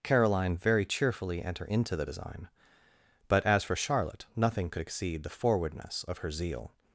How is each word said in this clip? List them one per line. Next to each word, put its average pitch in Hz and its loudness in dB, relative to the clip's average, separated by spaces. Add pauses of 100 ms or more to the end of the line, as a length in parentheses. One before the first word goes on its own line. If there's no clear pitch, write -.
Caroline 98 4
very 107 4
cheerfully 92 -2
enter 90 -6
into 110 0
the 76 -2
design; - -8 (760)
but 98 4
as 104 4
for - 0
Charlotte, - -2 (100)
nothing 110 0
could 85 -6
exceed 82 -6
the 85 -8
forwardness 80 -2
of - -6
her 82 -6
zeal. 76 -6 (220)